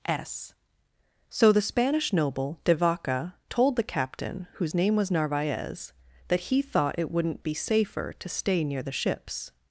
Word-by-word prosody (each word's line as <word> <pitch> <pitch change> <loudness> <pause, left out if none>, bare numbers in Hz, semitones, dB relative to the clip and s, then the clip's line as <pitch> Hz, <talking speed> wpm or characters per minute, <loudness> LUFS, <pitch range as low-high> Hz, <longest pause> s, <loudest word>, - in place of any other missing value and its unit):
s - - -4 0.8
So 220 -2 +7
the 210 0 +5
Spanish 260 +8 +1
noble, 145 -3 0
De 170 - +5
Vaca, 170 -1 0
told 255 +2 +3
the 230 - +2
captain, 180 +4 -4
whose 170 -2 -3
name 195 +5 +3
was 205 -2 +1
Narvaez, 150 -3 -2 0.3
that 180 0 +2
he 265 +9 +2
thought 150 - 0
it 170 -2 -2
wouldn't 165 -1 -1
be 155 - -2
safer 220 +7 0
to 180 - -8
stay 180 -1 0
near 140 -3 -3
the 135 - -7
ships. 135 - -3
170 Hz, 160 wpm, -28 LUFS, 150-210 Hz, 0.8 s, So